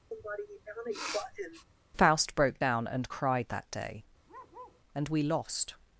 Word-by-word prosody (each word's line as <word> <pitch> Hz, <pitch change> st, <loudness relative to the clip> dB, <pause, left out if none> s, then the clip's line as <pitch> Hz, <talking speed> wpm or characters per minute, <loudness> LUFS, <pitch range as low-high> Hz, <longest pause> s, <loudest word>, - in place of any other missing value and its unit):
Faust 155 Hz, +1 st, +7 dB
broke 140 Hz, -5 st, +4 dB
down 120 Hz, -5 st, +2 dB
and 125 Hz, -2 st, -4 dB
cried 130 Hz, -4 st, 0 dB
that -, -, -6 dB
day, 110 Hz, -1 st, -8 dB, 0.9 s
and 145 Hz, +1 st, -3 dB
we 155 Hz, -1 st, +2 dB
lost. 155 Hz, +1 st, -1 dB
140 Hz, 100 wpm, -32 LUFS, 120-150 Hz, 0.9 s, Faust